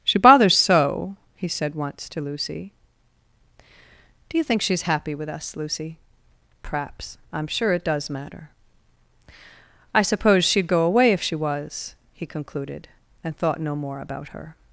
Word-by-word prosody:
"She - - +3
bothers 220 -5 +9
so," 185 +1 +3 0.2
he 180 - -6
said 150 -2 -4
once 145 -2 -8
to 160 - -7
Lucy. 145 +7 -7 1.6
"Do 330 - -5
you 330 - +3
think 235 -8 0
she's 185 -4 0
happy 155 -3 -2
with 155 +1 -9
us, 155 +1 -9
Lucy?" 155 +1 -6 0.6
"P'r'aps. - - -8 0.2
I'm 155 - -5
sure 215 +4 0
it 175 -1 -2
does 150 -3 -2
matter." 145 +3 -11 1.4
"I 215 - +6
suppose 200 -3 +3
she'd 195 -2 +3
go 170 -2 +2
away 230 +7 +5
if 185 - -2
she 165 - -2
was," 150 -1 -6 0.2
he 170 - -10
concluded, 145 -2 -10 0.4
and 160 -2 -7
thought 160 -1 -2
no 150 -2 -4
more 140 -1 -7
about 145 - -10
her. 160 0 -15
160 Hz, 155 wpm, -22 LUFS, 150-190 Hz, 1.6 s, bothers